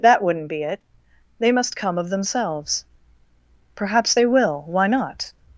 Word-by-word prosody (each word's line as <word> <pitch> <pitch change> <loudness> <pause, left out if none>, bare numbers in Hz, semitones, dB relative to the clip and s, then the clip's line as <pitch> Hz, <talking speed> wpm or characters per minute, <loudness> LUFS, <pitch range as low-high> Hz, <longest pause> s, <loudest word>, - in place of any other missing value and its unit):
That 235 -1 +7
wouldn't 165 -4 -2
be 155 -2 -5
it. 150 - -5 0.6
They 230 +1 +4
must 245 0 +1
come 185 -4 -3
of 175 0 -3
themselves. 195 - -2 0.9
Perhaps 220 +3 +2
they 240 0 +5
will. 235 - +2
Why 190 +3 +2
not? 260 +5 -2
195 Hz, 150 wpm, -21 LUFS, 165-240 Hz, 0.9 s, That